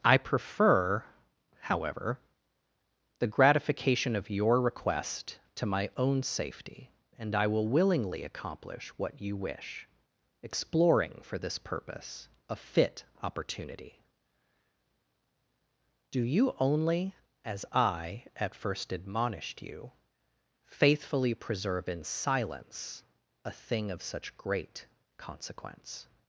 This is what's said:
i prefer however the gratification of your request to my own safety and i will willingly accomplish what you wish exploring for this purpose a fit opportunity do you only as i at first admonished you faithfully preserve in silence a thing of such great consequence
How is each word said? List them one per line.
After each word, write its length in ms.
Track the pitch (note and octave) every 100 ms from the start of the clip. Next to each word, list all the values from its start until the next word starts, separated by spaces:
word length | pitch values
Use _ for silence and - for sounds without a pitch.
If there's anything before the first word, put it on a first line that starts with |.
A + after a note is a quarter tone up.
i 140 | A#2+ C3+
prefer 840 | - C3+ - - G#3 A2 F2+ G#2 - _ _ _ _ _
however 560 | - F2 D#2+ - A2 B2+ _ _ _ _ _ _ _ _ _ _
the 80 | A2+
gratification 880 | B2 C3+ D3 - - - B2 B2+
of 160 | G#2+ F#2+
your 280 | G2+ G#2+ B2
request 800 | B2 - G2+ D2+ - - - - _
to 120 | - A2
my 220 | G2 G2+ -
own 240 | C3 C3+
safety 680 | C3 - D2 - - - B2+ _ _ -
and 160 | A2
i 120 | G#2 G#2+
will 220 | A2 G#2+
willingly 560 | C#3 G3 E3 G2+ E2
accomplish 680 | D2+ - - D2+ - E2+ - -
what 240 | G2 C#3
you 160 | G2+ G2+
wish 520 | F#2 C2 - - - _ _ _ _ _
exploring 760 | A#2 - - D#3+ F3 B2 D#2+ -
for 160 | - -
this 200 | F2+ -
purpose 720 | - - - - - - - _ -
a 80 | A2
fit 480 | - - A#2+ - - _
opportunity 800 | F#2 - - - D2+ - - _ _ _ _ _ _ _ _ _ _ _ _ _ _ _ _ _ _ _ _ _ _
do 120 | C3
you 320 | A#2+ D#3+ C4 -
only 540 | C3 D3+ D#3+ E3+ F#3+ - _ _
as 220 | A#2 G2+ -
i 500 | C3 A2+ E2+ E2 G#2 - -
at 160 | G2
first 400 | - G#2 F#2 -
admonished 680 | F2+ F#2+ G#2+ A#2+ F2 - -
you 280 | - D#2 B2+ _ _ _ _ _ _ _
faithfully 680 | _ - C#3+ D3 - C#3 B2+
preserve 560 | A2+ - G2+ G2+ F2+ F2
in 140 | E2+
silence 1000 | D2+ - - C3+ G2+ C2+ - - - - _ _ _ _
a 60 | -
thing 420 | - - A2+ G#2
of 100 | F2
such 340 | - E2+ - -
great 480 | G2 G2 C#2 - - _ _ -
consequence 920 | - D2 - - G1+ G1+ - - - _